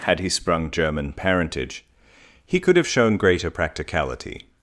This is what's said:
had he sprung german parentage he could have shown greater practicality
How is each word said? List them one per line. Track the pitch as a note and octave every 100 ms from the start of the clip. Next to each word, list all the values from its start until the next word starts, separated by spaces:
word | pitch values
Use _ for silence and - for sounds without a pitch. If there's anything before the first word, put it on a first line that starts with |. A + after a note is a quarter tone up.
had | - E2+
he | F#2
sprung | - - E2 E2
german | E2+ D#2+ D2+ C#2+
parentage | - F#2+ F#2 D#2+ - B1+ - _ _ _ _ - _
he | _ F3+
could | F#3
have | F3 D#3
shown | C3 A2+ G2+
greater | F#2+ F2+ E2
practicality | - D#2+ - D2+ D#2+ C2+ B1 - - - _